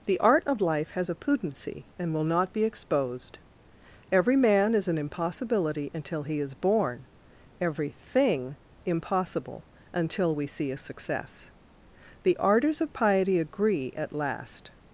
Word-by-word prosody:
The 190 -2 +1
art 250 +10 +7
of 275 -6 0
life 160 -4 +1
has 180 -1 -2
a - - -4
pudency, 195 - -3
and 170 -3 -3
will 155 0 0
not 175 +4 +1
be 215 0 +1
exposed. 135 - -2 0.7
Every 190 +8 +5
man 215 -4 +5
is 200 -3 +2
an 165 -2 +1
impossibility 165 - -2
until 155 -1 -5
he 150 +1 -3
is 140 -2 -4
born; 185 - 0 0.5
every 155 -4 -1
thing 155 - 0 0.3
impossible 180 +1 -2 0.3
until 170 0 0
we 145 -1 -3
see 140 -1 -2
a 135 - -6
success. - - -6 0.7
The 365 -2 +3
ardors 295 +10 +4
of 320 -2 -2
piety 195 -5 +3
agree 165 - 0
at 150 -1 -6
last 145 -3 -5
175 Hz, 145 wpm, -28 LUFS, 150-210 Hz, 0.7 s, art